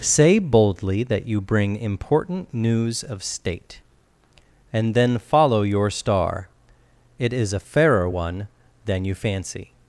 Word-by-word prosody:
Say 170 +7 +6
boldly 105 - +2
that 110 -2 -3
you 110 -2 -1
bring 100 0 0
important 130 - -2
news 115 -1 -1
of 100 - -11
state; - - -7 0.9
and 110 0 -1
then 120 0 +3
follow 150 -5 +4
your 100 0 0
star: - - -2 0.7
it 120 -1 -1
is 115 -5 -2
a 100 - -2
fairer 150 - +3
one 90 +3 -6 0.4
than 95 -3 -2
you 95 0 -3
fancy. 95 -1 -6
110 Hz, 135 wpm, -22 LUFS, 100-120 Hz, 0.9 s, Say